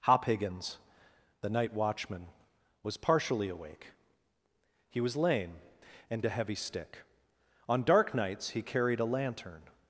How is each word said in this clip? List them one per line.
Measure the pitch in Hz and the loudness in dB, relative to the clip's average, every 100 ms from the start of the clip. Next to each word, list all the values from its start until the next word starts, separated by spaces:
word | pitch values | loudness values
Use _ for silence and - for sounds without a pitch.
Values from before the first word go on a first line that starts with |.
Hop | - 127 | 6 6
Higgins, | - 107 101 90 - - - - - _ _ _ | 6 0 -2 -4 -10 -12 -20 -20 -20 _ _ _
the | 104 | -2
night | 113 117 | 0 0
watchman, | 107 107 107 - 92 87 - _ _ _ _ | 0 0 -2 -6 -8 -10 -20 _ _ _ _
was | 107 - | -8 -2
partially | - 160 - 117 98 | 2 2 2 -2 -2
awake. | 87 78 78 - - _ _ _ _ _ _ _ _ _ | -6 -12 -14 -20 -20 _ _ _ _ _ _ _ _ _
He | 123 | -2
was | 120 | -2
lame | 131 175 127 87 85 - - - - - | 0 2 2 -2 -10 -20 -20 -20 -20 -6
and | 113 | -2
a | 113 | 0
heavy | 110 107 | 0 -2
stick. | 104 - 90 78 - - _ _ _ _ _ - | -4 -4 -8 -10 -18 -20 _ _ _ _ _ 0
On | 127 | 0
dark | 123 190 214 | 6 6 6
nights | 127 98 101 - | 0 -2 -4 -4
he | 120 | -6
carried | 110 135 123 117 | -2 0 2 2
a | |
lantern. | 117 127 135 110 95 80 78 - | 0 0 -2 -6 -12 -16 -20 -20